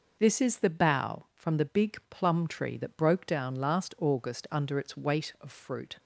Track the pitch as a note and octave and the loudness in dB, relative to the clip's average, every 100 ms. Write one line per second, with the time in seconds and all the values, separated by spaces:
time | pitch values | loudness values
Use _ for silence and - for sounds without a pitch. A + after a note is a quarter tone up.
0 | _ _ A3 - B3+ - G3+ D#3+ E3 C#3 | _ _ 2 4 0 2 -2 4 2 4
1 | A2 - - _ - D#3 C#3+ G#3 G#3+ - | -2 -8 -14 _ -2 0 2 2 0 -2
2 | _ - F3+ E3 E3 - C3 A#2+ C3+ - | _ -2 2 2 -2 -4 -6 -6 -10 2
3 | D#3 F3+ - D3+ C3 C3 C#3 F3 - - | 2 2 0 -4 -2 -2 0 0 -2 -2
4 | D#3 C3+ B2 A#2+ - D3+ C#3+ C#3+ - - | 0 0 -2 -10 -4 -4 -2 -4 -6 -6
5 | C#3 D3+ - - C#3 - - B2 C3 - | -2 -2 -4 -14 -20 -18 -10 -10 -10 -16